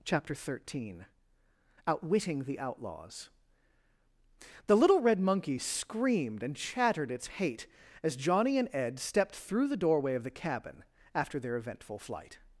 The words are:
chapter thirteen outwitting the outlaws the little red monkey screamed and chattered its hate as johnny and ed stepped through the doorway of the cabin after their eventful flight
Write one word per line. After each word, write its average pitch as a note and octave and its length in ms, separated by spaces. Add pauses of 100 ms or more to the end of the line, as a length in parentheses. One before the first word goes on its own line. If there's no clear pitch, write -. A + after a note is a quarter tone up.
chapter D3+ 300
thirteen A2+ 720 (800)
outwitting F3 600
the C3+ 120
outlaws F#2+ 720 (1400)
the G#3+ 100
little F4+ 240
red A3+ 200
monkey F#3 400
screamed F#3 840
and C3+ 140
chattered G#3 560
its - 260
hate D3 300 (340)
as D#3 140
johnny F#3+ 420
and B3 160
ed C3 240
stepped - 380
through B3 320
the C#4 100
doorway D#3 380
of A#2+ 80
the B2+ 80
cabin G#2+ 520 (300)
after D3 260
their A#2+ 160
eventful A2+ 440
flight D#2+ 400 (200)